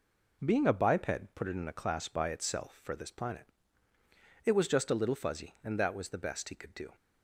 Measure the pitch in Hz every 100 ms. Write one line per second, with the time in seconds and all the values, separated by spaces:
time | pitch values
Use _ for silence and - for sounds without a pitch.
0 | _ _ _ _ 139 247 254 98 104 175
1 | - 82 104 - 95 92 82 - 92 82
2 | - 82 80 78 - - - - - 71
3 | 73 - 120 95 - _ _ _ _ _
4 | _ _ - - - 202 175 135 - 117
5 | 110 131 - 76 - _ 110 107 95 98
6 | 92 92 80 69 - 92 78 - 73 -
7 | _ _